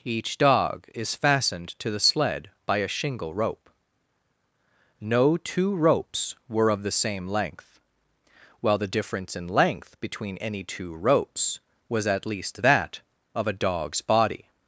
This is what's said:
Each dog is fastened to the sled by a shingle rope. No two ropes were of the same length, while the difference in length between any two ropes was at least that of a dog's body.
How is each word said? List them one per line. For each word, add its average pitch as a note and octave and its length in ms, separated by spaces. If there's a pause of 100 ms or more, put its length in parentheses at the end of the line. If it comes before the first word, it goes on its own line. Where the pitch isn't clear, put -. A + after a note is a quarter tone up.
Each A2+ 340
dog B2 580
is A2+ 200
fastened A#2+ 540 (100)
to A#2 120
the G#2 80
sled G2 500 (160)
by G2 120
a G2+ 100
shingle G2 460
rope. G#2 360 (1300)
No B2 380
two F#3+ 380
ropes D#3 600 (140)
were A2 200
of G2+ 140
the G2+ 80
same G2 360
length, G2 520 (800)
while G#2 160
the G2+ 100
difference G2 480
in F2+ 120
length A2+ 520
between G2+ 380
any G#2 260
two F2+ 320
ropes G#2 640 (300)
was G#2+ 180
at G2 180
least G#2 380
that B2 400 (320)
of A2 140
a G#2 60
dog's F2 480
body. A2 480 (180)